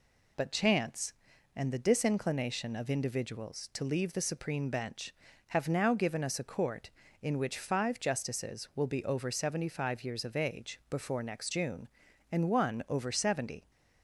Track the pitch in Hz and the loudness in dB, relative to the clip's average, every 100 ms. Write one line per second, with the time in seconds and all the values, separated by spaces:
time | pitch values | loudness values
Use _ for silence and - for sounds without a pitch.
0 | _ _ _ - 135 - 214 185 113 - | _ _ _ -4 -2 4 6 4 2 -4
1 | - _ _ - _ - 135 127 156 240 | -8 _ _ -20 _ -2 0 4 6 6
2 | 220 208 - 147 123 - 117 113 120 139 | 6 4 2 0 0 -2 -4 -4 0 0
3 | 135 127 120 113 107 - - - 139 156 | 2 0 -2 -6 -8 -10 -10 -6 0 0
4 | 185 185 - 151 - 147 139 123 113 - | 0 -2 -2 -4 -2 -2 0 -2 -4 -8
5 | - _ - - _ 165 156 170 214 233 | -12 _ -20 -20 _ 0 2 4 4 4
6 | 180 160 139 - 127 - 147 110 - - | 2 2 -2 -4 -4 0 0 -2 -12 -20
7 | - - 151 143 131 - - 190 220 247 | -20 -6 -2 0 0 -4 0 0 2 0
8 | - 127 - 120 107 110 - - 143 135 | 0 0 -2 -6 -6 -10 -8 -2 0 0
9 | - 135 123 - 151 160 165 - 131 123 | 0 -2 -2 -2 -2 0 -4 -2 -2 -2
10 | 127 120 120 131 151 - 117 - _ 143 | -4 -4 -2 0 0 -2 -12 -14 _ -6
11 | - 131 117 110 - 175 160 87 110 _ | -2 -2 -2 -6 -4 -2 -2 -4 -12 _
12 | - _ _ 170 170 240 156 110 - 139 | -20 _ _ 2 4 4 2 0 -2 -2
13 | 123 - 208 165 120 76 _ _ _ _ | 0 0 2 0 -4 -8 _ _ _ _